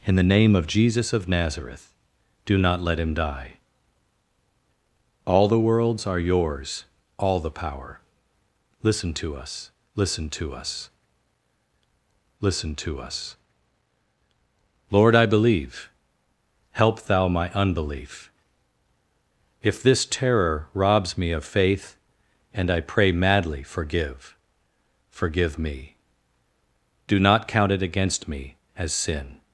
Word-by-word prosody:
In 95 - +2
the 95 - +4
name 105 +3 +6
of 90 -4 +1
Jesus 115 +6 +2
of 105 -6 -1
Nazareth 80 -8 -4 0.6
do 100 - +3
not 90 -1 +2
let 85 -1 -1
him 80 -1 -2
die! 70 -6 -5 1.7
All 95 +3 +5
the 115 +2 +3
worlds 115 -1 +1
are 95 -2 -2
yours 85 -6 -2 0.3
all 95 -2 +1
the 80 -2 -7
power - - -11 0.8
listen 105 -6 0
to 75 0 -6
us 65 - -11 0.3
listen 80 -6 -2
to 80 -3 -7
us 60 - -8 1.5
listen 80 -6 -2
to 75 -3 -7
us. - - -8 1.5
Lord, 105 +3 +6
I 115 -1 +7
believe 105 - +1 0.8
help 110 +1 +2
thou 95 -2 +2
my 85 0 -1
unbelief. 85 -8 -4 1.3
If - - -1
this 130 0 +6
terror 85 - 0
robs 95 -1 +2
me 85 -3 -2
of 80 -2 -4
faith, 95 +1 0 0.6
and 90 0 -2
I 85 - +1
pray 95 +3 +2
madly 85 -5 +2
forgive, 75 -2 -6 0.7
forgive 85 -2 -2
me. 75 -2 -8 1.1
Do 100 -2 +2
not 105 +3 +5
count 100 -3 +2
it 95 -1 0
against 95 +1 -1
me 70 -3 -11 0.2
as - - -5
sin. 70 -5 -3
90 Hz, 120 wpm, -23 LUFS, 80-100 Hz, 1.7 s, I